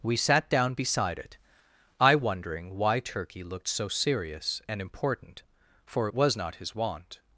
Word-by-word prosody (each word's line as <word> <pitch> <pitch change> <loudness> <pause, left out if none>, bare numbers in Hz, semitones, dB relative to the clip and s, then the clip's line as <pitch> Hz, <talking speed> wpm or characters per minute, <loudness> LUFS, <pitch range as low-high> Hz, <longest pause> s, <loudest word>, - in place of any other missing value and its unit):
We 115 +1 +1
sat 150 +6 +4
down 125 -3 +3
beside 130 0 0
it, - - -14 0.6
I 135 +3 +9
wondering 90 - -4
why 110 +3 +3
Turkey 90 -6 -8
looked 95 +1 -11
so 105 - 0
serious 90 - -1
and 110 -2 -5
important, 95 - -5 0.4
for 115 -3 -2
it 105 - -4
was 140 -1 +4
not 85 -4 -6
his 90 - -8
wont. 95 -6 -5
110 Hz, 165 wpm, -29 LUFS, 90-125 Hz, 0.6 s, I